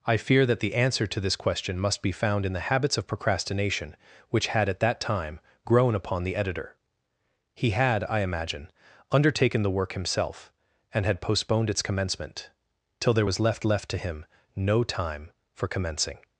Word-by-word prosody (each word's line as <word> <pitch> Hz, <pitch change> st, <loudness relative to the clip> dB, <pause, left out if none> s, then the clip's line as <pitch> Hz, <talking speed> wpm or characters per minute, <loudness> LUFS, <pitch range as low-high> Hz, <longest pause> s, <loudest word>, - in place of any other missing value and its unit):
I 115 Hz, -1 st, +4 dB
fear 135 Hz, +5 st, +5 dB
that 120 Hz, -1 st, +1 dB
the 105 Hz, -2 st, -1 dB
answer 120 Hz, -2 st, +3 dB
to 105 Hz, +2 st, -4 dB
this 95 Hz, -2 st, +1 dB
question 95 Hz, -2 st, -2 dB
must 100 Hz, +1 st, 0 dB
be 100 Hz, -, 0 dB
found 100 Hz, +1 st, 0 dB
in 95 Hz, -, -2 dB
the 90 Hz, -2 st, -4 dB
habits 135 Hz, +2 st, +2 dB
of -, -, -4 dB
procrastination 100 Hz, -1 st, -1 dB, 0.3 s
which -, -, +2 dB
had 105 Hz, -2 st, +2 dB
at 95 Hz, -1 st, -2 dB
that 115 Hz, +2 st, +2 dB
time 85 Hz, -9 st, -3 dB, 0.3 s
grown 120 Hz, +1 st, +5 dB
upon 90 Hz, -3 st, -3 dB
the 90 Hz, +1 st, -3 dB
editor. 95 Hz, -4 st, -4 dB, 0.8 s
He 120 Hz, -, 0 dB
had, 125 Hz, -4 st, +2 dB
I 110 Hz, -2 st, +1 dB
imagine, 85 Hz, -4 st, -4 dB, 0.4 s
undertaken 135 Hz, -5 st, +4 dB
the 100 Hz, -, +1 dB
work 95 Hz, 0 st, -2 dB
himself, 95 Hz, -3 st, -3 dB, 0.4 s
and 115 Hz, -4 st, 0 dB
had 105 Hz, -4 st, 0 dB
postponed 110 Hz, +1 st, +1 dB
its 105 Hz, -, +1 dB
commencement 95 Hz, -2 st, -4 dB, 0.5 s
till 120 Hz, -, +4 dB
there 110 Hz, -2 st, +3 dB
was 95 Hz, 0 st, 0 dB
left 110 Hz, 0 st, +1 dB
left 105 Hz, -3 st, 0 dB
to 95 Hz, -, -2 dB
him 80 Hz, -3 st, -7 dB, 0.3 s
no 105 Hz, +5 st, +2 dB
time 80 Hz, -7 st, -5 dB, 0.2 s
for -, -, -4 dB
commencing. 80 Hz, -5 st, -2 dB
100 Hz, 180 wpm, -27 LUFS, 95-115 Hz, 0.8 s, fear